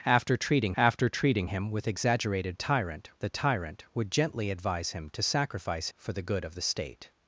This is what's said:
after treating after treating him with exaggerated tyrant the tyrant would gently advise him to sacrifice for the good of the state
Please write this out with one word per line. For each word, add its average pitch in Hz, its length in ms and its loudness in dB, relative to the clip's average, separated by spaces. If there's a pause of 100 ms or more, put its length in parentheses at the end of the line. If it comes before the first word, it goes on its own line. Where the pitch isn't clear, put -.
after 123 300 6
treating 113 420 2
after 120 300 4
treating 107 420 2
him 98 220 -4
with 107 160 -4
exaggerated 98 720 0
tyrant 92 560 -2 (100)
the 101 80 -2
tyrant 95 560 -2 (100)
would 113 160 -2
gently 117 400 0
advise 87 400 -2
him 80 200 -8
to - 120 -4
sacrifice - 720 -2
for - 160 -8
the 92 100 -4
good 92 220 -2
of 82 100 -10
the 90 80 -10
state - 480 -6 (180)